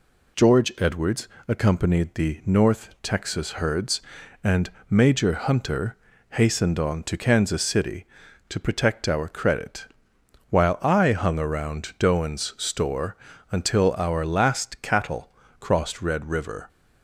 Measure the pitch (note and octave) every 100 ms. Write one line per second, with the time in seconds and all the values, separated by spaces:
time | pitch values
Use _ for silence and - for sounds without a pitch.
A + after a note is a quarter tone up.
0 | _ _ _ - A#2 B2 B2 - E2+ E2
1 | E2 A2+ - - - A2+ A2 F2+ F2+ E2+
2 | E2 - D#2+ D2+ - G2 A2 A2 - -
3 | - - - F2 D#2 - D#2+ D#2 A#2 -
4 | - - - - G#2 F#2 F2 - - G2+
5 | C3 C3 G2+ D#2+ - C3+ - C2+ G#2 -
6 | _ _ _ - A2+ - F2+ E2 D2+ D#2+
7 | - - B2+ A#2 G2+ D#2+ - A2 B1+ -
8 | - - - - _ - - - A2+ -
9 | - D2+ D#2+ - G2+ C#2 - - - _
10 | _ _ _ _ _ F#2 F2 - C#3+ G3
11 | E3+ G2 F#2 D#2+ D#2 D2+ D2+ D2+ - -
12 | F#2 F2 D#2+ D2 - - - - C#2+ C2+
13 | F2 - - - _ F#2 - G#2+ F#2 -
14 | F2 E2 D#2+ F2 B2+ B2+ - - - G#2+
15 | - C2 - _ _ _ - F2 D2+ -
16 | E2+ D#2 D2+ D#2+ C2 G1+ - _ _ _